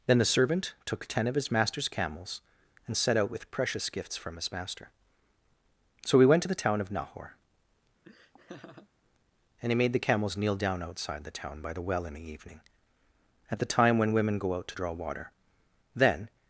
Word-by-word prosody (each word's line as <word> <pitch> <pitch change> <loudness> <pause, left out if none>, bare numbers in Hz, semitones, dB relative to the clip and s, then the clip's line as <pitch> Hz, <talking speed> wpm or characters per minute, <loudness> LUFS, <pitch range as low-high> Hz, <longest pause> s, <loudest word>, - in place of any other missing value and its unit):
Then 125 -1 +7
the 115 - +5
servant 160 - +3
took - - -5
ten 110 - -1
of 125 - -2
his 145 -3 -1
master's 110 +5 +1
camels 90 -1 -5 0.5
and - - -3
set - - +3
out - - +1
with - - -11
precious - - -2
gifts - - -7
from 85 - -10
his 85 +1 -4
master. 90 -1 -8 1.2
So 135 - +6
he 130 - +11
went 155 +6 +7
to 180 - -3
the 190 - -1
town 105 - 0
of 100 +1 -7
Nahor. 95 - -8 2.3
And 120 - -2
he - - +3
made 125 +1 +3
the 130 - +2
camels 105 -4 +1
kneel 105 0 0
down 95 -3 -2
outside 85 0 -7
the - - -12
town 75 +2 -10
by 80 - -7
the 90 - -8
well 90 -1 -3
in 75 -3 -11
the 80 +1 -13
evening, 80 +1 -17 0.9
at - - -4
the - - 0
time 120 -1 +5
when 110 0 +3
women 110 -2 +2
go 95 -2 -2
out 90 - -7
to - - -10
draw 90 -2 -4
water. 80 -4 -8 0.6
Then - - +3
100 Hz, 195 wpm, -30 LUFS, 85-120 Hz, 2.3 s, he